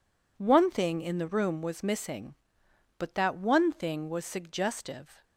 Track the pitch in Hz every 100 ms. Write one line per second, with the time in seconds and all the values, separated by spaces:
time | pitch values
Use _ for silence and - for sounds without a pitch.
0 | _ _ _ _ 202 285 359 277 175 165
1 | 165 175 165 208 196 160 165 165 196 214
2 | - 120 123 - _ _ _ _ _ _
3 | 175 - 190 175 202 294 349 - 165 151
4 | 156 170 - 190 165 - 202 - - 139
5 | 151 - _